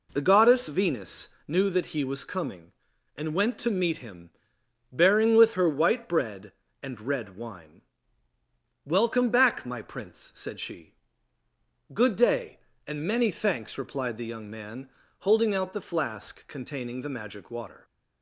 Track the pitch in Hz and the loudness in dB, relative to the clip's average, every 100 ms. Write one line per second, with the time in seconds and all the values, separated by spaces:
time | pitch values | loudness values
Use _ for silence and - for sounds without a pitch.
0 | _ 143 143 202 226 247 160 147 196 120 | _ -2 4 6 8 6 2 0 0 -2
1 | 95 - - _ - 170 196 180 151 151 | -4 -6 -6 _ -2 0 2 0 -2 -4
2 | 131 135 - 185 147 92 85 _ _ _ | -2 -4 -4 -4 -6 -8 -16 _ _ _
3 | _ - 156 165 214 - 240 190 175 156 | _ -8 -4 0 0 0 0 0 0 -2
4 | 117 90 85 _ _ _ _ _ _ 127 | -8 -14 -18 _ _ _ _ _ _ 4
5 | 180 208 220 226 226 180 175 139 170 233 | 4 6 6 8 6 6 2 4 2 2
6 | - 170 117 98 98 _ _ _ 139 107 | 0 0 0 -8 -14 _ _ _ -10 -8
7 | 113 135 98 92 117 92 78 80 _ _ | -4 -4 -4 -10 -10 -10 -18 -20 _ _
8 | _ _ _ _ _ _ _ _ 135 180 | _ _ _ _ _ _ _ _ 0 2
9 | 226 247 247 247 254 - 123 120 - 131 | 2 2 2 4 4 2 -8 -8 -8 -10
10 | 95 - - - 127 101 - 95 78 _ | -10 -12 -12 -6 -6 -6 -8 -10 -16 _
11 | _ _ _ _ _ _ _ _ _ 139 | _ _ _ _ _ _ _ _ _ 2
12 | 247 190 233 135 85 - _ _ - 151 | 2 4 2 2 -2 -16 _ _ -10 -6
13 | 160 233 233 - 214 135 110 - 127 139 | -2 0 0 2 -2 -2 -6 -8 -6 -4
14 | 127 110 113 113 104 110 104 120 135 _ | -4 -4 -8 -8 -10 -10 -10 -12 -14 _
15 | _ _ 196 214 220 196 185 196 - 165 | _ _ 2 4 4 0 -2 -6 -4 -2
16 | 131 107 - - - 139 123 143 120 123 | -2 -4 -8 -10 -12 -10 -8 -6 -6 -6
17 | 143 123 107 101 90 117 104 - _ _ | -6 -8 -8 -12 -8 -8 -8 -14 _ _
18 | _ _ | _ _